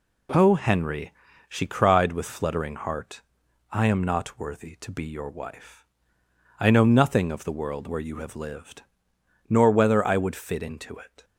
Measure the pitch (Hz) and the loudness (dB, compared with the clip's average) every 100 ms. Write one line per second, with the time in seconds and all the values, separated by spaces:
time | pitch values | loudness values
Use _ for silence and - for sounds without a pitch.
0 | _ _ - 160 190 190 - 95 80 76 | _ _ -2 4 4 4 0 0 -2 -6
1 | 73 _ _ _ _ - 95 - 101 92 | -10 _ _ _ _ -8 -8 2 6 6
2 | 90 85 82 - 82 82 76 73 - 78 | 4 -4 -10 -6 -4 -4 -6 -8 -8 -8
3 | - - _ _ _ _ _ 104 110 98 | -10 -20 _ _ _ _ _ -2 0 0
4 | 90 87 - - 73 73 - - - 90 | 0 -2 -4 -12 -12 -12 -18 -16 -14 -10
5 | 78 76 71 71 64 - - - _ _ | -10 -10 -12 -12 -14 -16 -20 -20 _ _
6 | _ _ _ _ _ _ 107 117 113 120 | _ _ _ _ _ _ 4 6 6 6
7 | 143 117 87 76 - 78 73 71 73 82 | 4 0 -2 -6 -8 -8 -8 -8 -8 -8
8 | 78 78 78 78 76 71 - - _ _ | -8 -10 -12 -12 -12 -12 -18 -20 _ _
9 | _ _ _ _ _ 117 117 107 110 107 | _ _ _ _ _ 4 6 6 4 2
10 | - 95 92 - - 85 80 80 - - | 2 0 -2 -6 -8 -8 -8 -12 -16 -16
11 | - _ _ | -18 _ _